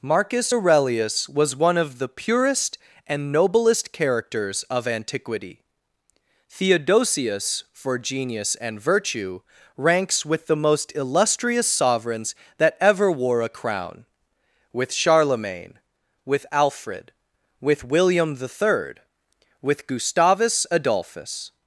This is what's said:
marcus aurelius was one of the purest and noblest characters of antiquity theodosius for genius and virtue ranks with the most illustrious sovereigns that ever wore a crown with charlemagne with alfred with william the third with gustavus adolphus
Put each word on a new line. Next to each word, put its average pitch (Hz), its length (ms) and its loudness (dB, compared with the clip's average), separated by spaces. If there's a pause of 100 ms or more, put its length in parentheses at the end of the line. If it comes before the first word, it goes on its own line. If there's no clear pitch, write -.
marcus 196 480 0
aurelius 143 800 2
was 143 280 0
one 170 200 2
of 147 220 -2
the 127 100 -4
purest 254 720 -2 (300)
and 143 240 -4
noblest 196 600 2
characters 117 760 -2
of 123 160 -2
antiquity 110 760 -6 (840)
theodosius 165 1160 0 (100)
for 127 240 -4
genius 123 560 -6
and 110 260 -8
virtue 110 640 -2 (340)
ranks 175 480 0
with 156 220 -2
the 160 100 2
most 151 400 0
illustrious 208 720 0
sovereigns 117 680 -2 (220)
that 156 220 2
ever 196 300 4
wore 123 320 0
a 113 80 -2
crown 95 560 -6 (640)
with 127 220 -4
charlemagne 113 840 0 (460)
with 139 260 0
alfred 139 600 -2 (480)
with 143 240 0
william 165 520 2
the 127 140 -10
third 131 520 -2 (600)
with 143 240 -2
gustavus 185 840 0
adolphus 110 800 -4 (160)